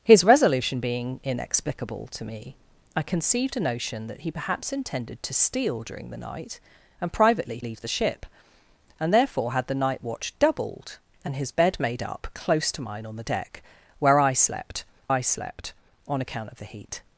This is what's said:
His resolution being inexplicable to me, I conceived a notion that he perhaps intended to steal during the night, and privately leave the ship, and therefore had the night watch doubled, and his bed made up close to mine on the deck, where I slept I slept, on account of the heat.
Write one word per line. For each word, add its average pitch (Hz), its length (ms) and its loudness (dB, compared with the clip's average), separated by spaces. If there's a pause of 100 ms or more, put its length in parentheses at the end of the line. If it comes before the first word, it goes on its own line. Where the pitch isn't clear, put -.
His 214 200 10
resolution 175 560 6
being 123 440 -2
inexplicable 120 880 -4
to - 120 -10
me, 110 300 -12 (400)
I 156 80 -2
conceived 240 520 -2
a 240 60 -2
notion 120 460 -2
that - 140 -12
he 160 100 -4
perhaps 175 420 -6
intended 127 500 -6
to - 100 -8
steal 165 500 -2
during - 260 -10
the 117 80 -10
night, - 420 -12 (400)
and 175 140 -4
privately 208 480 2
leave 117 220 -8
the 113 60 -8
ship, - 380 -2 (760)
and 165 140 2
therefore 165 400 2
had 131 140 0
the 135 80 -2
night 135 280 0
watch - 360 -8
doubled, - 600 0 (240)
and 139 120 -4
his 135 160 -4
bed 175 280 4
made 123 220 -2
up 104 320 -8
close - 400 0
to - 80 -10
mine 107 240 -8
on 110 120 -10
the 117 60 -10
deck, - 400 -6 (360)
where 143 200 6
I 135 140 4
slept - 520 -2 (220)
I 131 140 2
slept, - 540 -6 (340)
on 143 120 -2
account 113 300 -6
of - 80 -18
the 104 80 -12
heat. - 380 -14 (140)